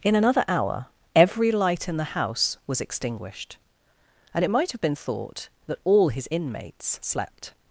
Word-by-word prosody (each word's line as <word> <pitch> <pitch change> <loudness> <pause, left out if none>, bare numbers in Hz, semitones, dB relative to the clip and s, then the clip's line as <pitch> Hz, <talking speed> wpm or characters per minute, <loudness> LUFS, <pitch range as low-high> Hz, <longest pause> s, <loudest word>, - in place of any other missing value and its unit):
In 205 +1 +4
another 225 +4 +5
hour 165 -8 -1 0.3
every 225 +7 +7
light 185 -5 0
in 170 -3 -3
the 155 - -1
house 120 -5 0
was 135 -2 -1
extinguished, 120 -4 -7 0.8
and 170 +1 +2
it - - -1
might 285 - +2
have 240 - -11
been 155 -3 +1
thought - - -7 0.2
that - - -5
all 195 -1 +6
his 130 0 -6
inmates 155 -8 -5
slept. - - -5
175 Hz, 165 wpm, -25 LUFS, 145-210 Hz, 0.8 s, every